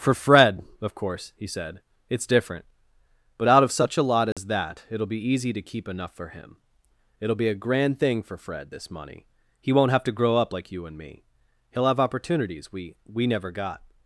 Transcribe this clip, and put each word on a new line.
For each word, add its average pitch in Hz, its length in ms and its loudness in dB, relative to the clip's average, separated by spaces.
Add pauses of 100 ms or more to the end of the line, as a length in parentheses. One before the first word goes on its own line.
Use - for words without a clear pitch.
"For 131 140 4
Fred, 123 480 6 (180)
of 107 140 -4
course," 92 420 -6
he 107 80 -10
said, 87 380 -10 (260)
"it's 127 160 -4
different. 117 400 0 (720)
But 113 100 0
out 131 140 8
of 131 100 4
such - 260 0
a 156 60 2
lot 117 260 2
as 95 180 -6
that 92 420 -4
it'll 110 160 -4
be 110 240 -4
easy 123 240 0
to 104 80 -4
keep - 260 -10
enough 92 280 -8
for 87 140 -12
him. - 280 -18 (640)
It'll 110 160 -2
be 110 140 0
a 101 140 -4
grand 135 360 2
thing 120 240 2
for - 120 -12
Fred, 76 360 -12
this 71 200 -14
money. 78 380 -14 (320)
He 131 140 -2
won't 135 180 6
have 131 140 2
to 110 120 -4
grow 117 200 2
up 113 180 0
like 90 180 -8
you 90 140 -10
and 78 140 -14
me. 73 260 -16 (460)
He'll 127 160 0
have 131 120 2
opportunities 123 720 -2
we 90 260 -12 (100)
we 117 200 -2
never 98 240 0
got." 95 360 -8 (180)